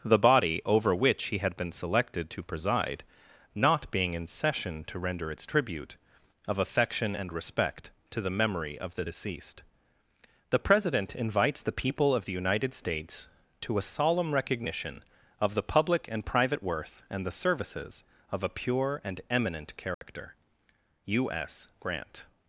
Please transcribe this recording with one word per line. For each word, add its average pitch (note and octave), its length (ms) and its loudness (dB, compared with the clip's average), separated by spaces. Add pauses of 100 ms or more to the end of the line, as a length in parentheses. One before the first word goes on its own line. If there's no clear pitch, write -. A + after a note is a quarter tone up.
The A2 160 8
body G#2 460 6
over G#2 300 4
which A#2 300 2
he - 120 -4
had F#2 180 0
been F2 160 -2
selected F2+ 600 0
to F#2 120 -8
preside E2+ 600 -2 (500)
not C#3+ 380 2
being F#2 220 2
in E2+ 120 -4
session E2 600 -2
to - 120 -8
render F2 320 -2
its D#2 160 -6
tribute F#2+ 520 -2 (500)
of G2+ 100 0
affection G#2+ 580 0
and F#2 200 -6
respect - 580 -4 (200)
to A#2 100 -4
the F#2+ 100 -2
memory F#2 480 -2
of F2+ 160 -8
the F2 100 -4
deceased, E2+ 600 -6 (880)
the B2+ 80 4
President F3 580 2
invites A2+ 460 2
the G#2+ 100 0
people C#3 420 2
of A2+ 120 -2
the F#2+ 80 -4
United F#2 400 0
States - 540 -6 (340)
to G#2+ 160 -2
a G2 40 2
solemn E3 520 0
recognition A#2 680 -2 (380)
of G#2 140 2
the G#2+ 80 2
public D#3+ 480 2
and A2 160 -4
private B2+ 380 2
worth E2+ 460 -4
and G2 160 -4
the F2+ 60 -2
services G2 720 -2 (300)
of F#2 100 -2
a F#2+ 60 -2
pure C3+ 560 -2
and F#2+ 160 -6 (100)
eminent F2+ 460 -2
character. - 580 -10 (720)
U A#2 240 0
S. - 380 -4 (100)
GRANT. - 460 -6 (240)